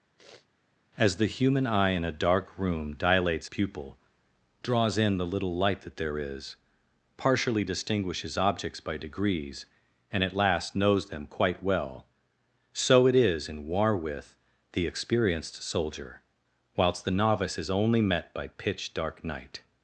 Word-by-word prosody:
As - - +3
the 110 - +2
human 135 +5 +2
eye 100 -5 +3
in 90 -3 0
a 85 - -2
dark 90 +5 +1
room 80 -6 -3
dilates 90 -2 +2
pupil, 100 -9 -5 0.7
draws 115 -4 +2
in 105 -3 +3
the 90 - -2
little 95 -1 -3
light 95 +1 +1
that - - -16
there 75 -2 -3
is, 70 -2 -8 0.6
partially 130 -4 +2
distinguishes 95 -1 -3
objects - - 0
by - - -6
degrees, 80 -4 -4 0.4
and 95 -2 +2
at 95 0 -3
last 100 -4 +2
knows 100 -1 +3
them 75 -2 -10
quite 90 +4 -1
well, 90 -9 -2 0.7
so 125 -1 +6
it 130 - +5
is 85 - +4
in 75 -2 -10
War 105 +5 +2
with 80 -5 -7 0.4
the - - -1
experienced 100 -10 -1
soldier, 75 0 -5 0.5
whilst 90 -1 +1
the 95 - -1
novice 100 -1 +1
is - - -5
only 110 +4 +3
met 90 -7 0
by - - -6
pitch - - -5
dark - - -5
night. - - -9
95 Hz, 150 wpm, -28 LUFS, 80-105 Hz, 0.7 s, so